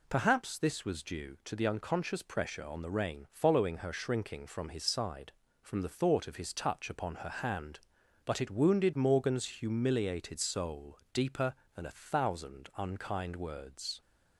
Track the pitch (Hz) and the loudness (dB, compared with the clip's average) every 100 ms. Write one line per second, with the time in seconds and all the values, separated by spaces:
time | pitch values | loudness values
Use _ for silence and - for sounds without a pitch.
0 | _ 135 156 254 - - 156 - 104 82 | _ 4 6 4 2 0 0 0 -4 -4
1 | - 82 69 69 - 110 110 107 - 175 | -4 -6 -6 -12 -8 0 2 2 0 0
2 | 170 185 - - - - 76 80 82 104 | 0 -6 -2 -2 -2 -4 -8 -6 -2 0
3 | 98 73 69 - 160 156 95 82 87 - | 0 -4 -14 2 6 6 4 0 -4 -4
4 | - 117 104 73 71 - 80 80 - - | -2 -2 -2 -8 -8 -8 -6 -2 -2 0
5 | 107 69 69 _ _ _ - 101 92 - | -2 -4 -14 _ _ _ -4 -2 -2 2
6 | 175 143 - 78 85 - - - - - | 4 4 2 -8 -8 -2 -2 -4 -8 -6
7 | 90 78 85 - 127 92 76 76 _ _ | -6 -6 -8 -4 -2 -2 -6 -14 _ _
8 | _ _ - 117 131 98 156 202 185 143 | _ _ -4 -2 0 4 6 6 4 4
9 | 131 135 131 127 - - 113 113 127 127 | 6 6 6 0 -2 -4 -2 2 4 4
10 | 98 87 - 95 - 104 85 73 71 - | 2 -2 -6 -4 -2 0 -2 -4 -12 -18
11 | _ - 135 135 131 - _ - 80 - | _ 0 0 0 -2 -2 _ -10 -10 -10
12 | - 151 123 87 71 67 67 - 95 95 | -2 2 2 0 -8 -12 -12 -6 -4 -4
13 | - 98 90 87 85 71 67 65 - - | -4 -2 -2 -4 -6 -6 -10 -10 -8 -10
14 | _ _ _ | _ _ _